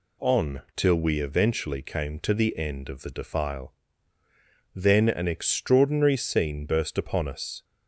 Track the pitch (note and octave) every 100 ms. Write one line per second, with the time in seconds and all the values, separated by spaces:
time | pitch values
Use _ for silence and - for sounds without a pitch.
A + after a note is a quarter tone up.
0 | _ _ B2+ B2+ D#2 C#2 _ - F#2 E2+
1 | E2 D2+ C#2+ D2+ G#2+ A2+ D#2 C#2 - D#2+
2 | D2+ D2+ - G#2 A2 - D2+ C#2 C#2 C2+
3 | C#2+ C2 C#2 D#2+ D2 C#2 C2 _ _ _
4 | _ _ _ _ _ _ _ F#2+ G2 G2+
5 | A2+ - F2+ E2 - - - B2+ C#3 D3
6 | D3 C3+ - A2 D#2 D2 D2 A#2+ A#2+ -
7 | - F#2 D2 C2+ - - _ _